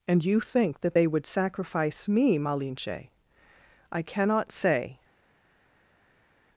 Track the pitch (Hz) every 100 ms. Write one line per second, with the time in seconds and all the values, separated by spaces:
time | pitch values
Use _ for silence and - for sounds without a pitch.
0 | - 175 165 214 - 254 196 - 175 170
1 | 165 151 - - 190 190 180 170 156 -
2 | - 208 277 156 147 143 135 131 - 80
3 | - _ _ _ _ _ _ _ _ 170
4 | 160 208 202 214 - - 185 135 - 131
5 | _ _ _ _ _ _ _ _ _ _
6 | _ _ _ _ _